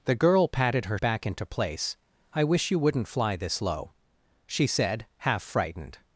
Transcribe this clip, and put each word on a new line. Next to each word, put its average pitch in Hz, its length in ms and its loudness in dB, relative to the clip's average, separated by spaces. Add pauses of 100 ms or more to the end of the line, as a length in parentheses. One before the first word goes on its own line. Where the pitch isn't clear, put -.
The 131 100 2
girl 175 320 6
patted 127 380 2
her 101 120 -2
back 110 300 0
into 98 200 -4
place. 82 520 -4 (360)
"I 156 100 2
wish 160 280 0
you 180 80 2
wouldn't 143 280 2
fly 107 280 0
this 87 260 -4
low," 85 300 -4 (540)
she - 220 0
said, 113 380 -2 (140)
half 113 240 0
frightened. 80 560 -4 (160)